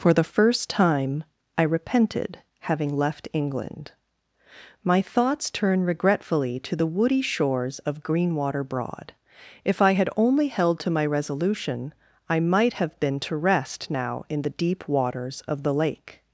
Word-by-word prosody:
For 170 -2 +6
the 165 - +5
first 230 +7 +3
time, 150 -6 +2 0.3
I - - +7
repented 165 +4 +1 0.2
having 150 -3 -2
left 145 +1 -2
England. 145 -5 -4 0.9
My 180 0 +4
thoughts 250 +9 0
turn 190 -2 +1
regretfully 170 -7 +1
to - - -5
the 165 -1 +1
woody 235 +11 +2
shores 135 - -1
of 150 0 -4
Greenwater 150 -4 -1
Broad. 130 -2 -7 0.5
If 195 0 0
I 195 -1 +7
had 190 -1 +2
only 265 +7 +4
held 170 - +1
to 155 - -3
my 155 -3 +1
resolution, 145 - -2 0.3
I 165 0 +2
might 195 +8 +3
have 170 0 -3
been 140 -2 0
to 150 +4 -4
rest 170 -3 0
now 125 -2 -4
in 150 -1 -3
the 145 - -2
deep 170 +6 -3
waters 130 -2 -2
of 145 -2 -4
the 145 -2 +1
lake. 150 -1 -3
160 Hz, 155 wpm, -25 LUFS, 145-190 Hz, 0.9 s, I